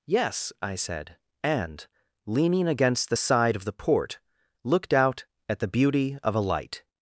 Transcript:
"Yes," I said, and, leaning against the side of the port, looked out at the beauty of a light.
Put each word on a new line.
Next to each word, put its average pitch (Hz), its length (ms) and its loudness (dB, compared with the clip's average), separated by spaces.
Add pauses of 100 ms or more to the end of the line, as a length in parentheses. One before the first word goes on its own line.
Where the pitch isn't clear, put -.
"Yes," 175 460 -2 (100)
I 98 140 -4
said, 80 420 -8 (260)
and, 95 420 -2 (400)
leaning 170 420 2
against 127 420 2
the 113 80 0
side 117 400 2
of 95 100 -8
the 104 80 -4
port, 107 460 0 (440)
looked 156 300 0
out 131 320 2 (240)
at 104 100 -2
the 107 80 -4
beauty 135 560 2
of 107 120 0
a 110 40 4
light. 87 440 -4 (180)